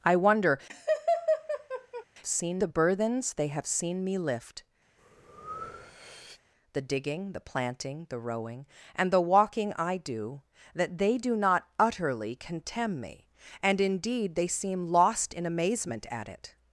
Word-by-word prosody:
I 170 +1 +7
wonder, 190 -6 +5 1.7
seen 180 +3 0
the 210 0 +2
burthens 200 +10 +2
they 150 0 -1
have 145 -1 -5
seen 180 +1 0
me 190 0 -1
lift, 130 -9 -5 2.1
the 145 - -2
digging, 145 +8 -4
the - - -9
planting, 135 +5 -5
the 125 - -7
rowing, 115 +3 -7 0.3
and 185 +1 +1
the 185 - +7
walking 205 +4 +4
I 170 +2 -1
do, 130 -5 -8 0.3
that 175 0 -1
they 215 +5 +3
do 245 -2 0
not 185 -4 +3
utterly 135 - +1
contemn 175 - -5
me, 115 - -14 0.3
and 195 0 +4
indeed 195 +1 0
they 170 0 +1
seem 185 0 -2
lost 175 +6 +4
in 170 0 -5
amazement 170 - -1
at - - -7
it. - - -15
175 Hz, 135 wpm, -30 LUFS, 145-195 Hz, 2.1 s, I